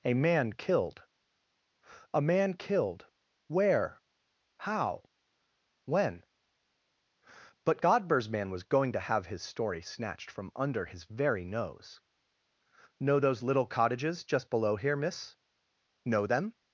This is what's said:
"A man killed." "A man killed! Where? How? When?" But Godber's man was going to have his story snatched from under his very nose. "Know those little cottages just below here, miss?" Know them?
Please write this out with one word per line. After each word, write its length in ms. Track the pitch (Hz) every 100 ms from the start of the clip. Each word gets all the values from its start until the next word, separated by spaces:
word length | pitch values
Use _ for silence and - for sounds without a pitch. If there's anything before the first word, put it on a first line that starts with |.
"A 120 | -
man 380 | 123 160 170 117
killed." 500 | - - 170 87 - - _ _ _ _ _ _ _ - - -
"A 100 | -
man 340 | 143 185 196
killed! 500 | 180 - 196 104 85 - _ _ _ _
Where? 540 | 165 202 135 98 - _ _ _ _ _ _
How? 460 | 196 208 117 - _ _ _ _ _ _ _ _
When?" 380 | - 170 160 87 _ _ _ _ _ _ _ _ _ _ - - - _
But 220 | - 156
Godber's 480 | 170 233 185 139 107
man 220 | 107 98
was 120 | 92
going 300 | - 135 135
to 80 | 101
have 260 | - 110 92
his 160 | 90
story 380 | - - 110 85
snatched 500 | - - 107 - -
from 220 | - 95
under 300 | - 139 117
his 200 | 87 92
very 420 | - 110 143 104 87
nose. 560 | 110 92 - - - _ _ _ _ _ _ _ _ - _
"Know 200 | 139 143
those 220 | 135 123
little 240 | 123 135 120
cottages 560 | - 117 123 151 175
just 280 | - 135 -
below 240 | 117 107
here, 220 | 104 139 143
miss?" 400 | 156 - - _ _ _ _ _ _ _
Know 220 | 123 107 104
them? 280 | 123 208 - _